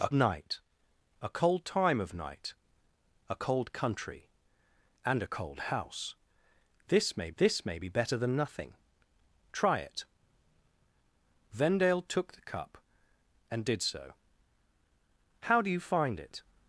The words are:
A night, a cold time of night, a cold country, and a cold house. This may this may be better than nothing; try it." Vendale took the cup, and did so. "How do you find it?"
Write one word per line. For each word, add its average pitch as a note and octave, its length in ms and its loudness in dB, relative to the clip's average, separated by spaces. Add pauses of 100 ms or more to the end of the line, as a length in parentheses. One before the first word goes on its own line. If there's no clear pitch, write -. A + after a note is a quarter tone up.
A - 100 0
night, G#2+ 480 2 (600)
a A2 60 -8
cold F3 380 2
time F3+ 340 2
of F2 140 -4
night, D2+ 400 -10 (760)
a A#2 80 -2
cold C3 380 -2
country, - 560 -4 (760)
and B2 180 0
a F#2+ 60 -4
cold C#2+ 320 -8
house. - 560 -6 (720)
This - 300 2
may E2 200 -6
this - 300 2
may E2 140 -4
be F#2 100 -8
better A#2 280 0
than B2 200 0
nothing; C#3 380 -6 (760)
try E3+ 280 2
it." - 260 -8 (1500)
Vendale F3+ 500 4
took - 300 -2
the - 120 -20
cup, - 360 -8 (720)
and A2+ 140 -2
did A2+ 180 0
so. C2+ 300 -6 (1300)
"How A#3 200 4
do G3 80 0
you F3 120 2
find C#3 400 0
it?" - 220 -14 (260)